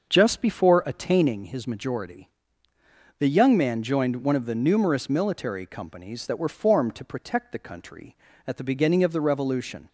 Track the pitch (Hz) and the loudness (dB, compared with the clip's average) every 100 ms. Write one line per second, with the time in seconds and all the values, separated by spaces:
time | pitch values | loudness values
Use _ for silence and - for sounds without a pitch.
0 | _ 170 220 - 226 - 185 175 - - | _ 4 4 2 -4 2 4 4 2 -10
1 | - 185 151 104 101 131 123 107 135 120 | 0 2 4 0 -10 -10 -8 -8 -6 -8
2 | 90 - - _ _ _ _ _ _ _ | -10 -16 -20 _ _ _ _ _ _ _
3 | _ _ 143 156 269 220 131 113 113 139 | _ _ 2 6 6 6 2 -2 -2 0
4 | 127 123 135 143 117 113 139 214 196 135 | 0 0 0 -2 -2 0 2 2 2 0
5 | - 143 208 - 123 98 92 - 87 90 | -2 -2 -2 -4 -6 -8 -10 -12 -12 -14
6 | 92 117 - 120 165 - 214 196 117 - | -14 -12 -6 -4 -4 -2 2 4 2 -4
7 | - 127 - 240 _ - - 87 - - | -12 -12 -4 -6 _ -12 -12 -16 -16 -18
8 | 139 _ _ _ - - 131 131 156 180 | -20 _ _ _ -10 -8 -6 0 2 4
9 | 180 165 147 139 135 127 - 78 - | 2 2 0 0 -2 -4 -6 -14 -16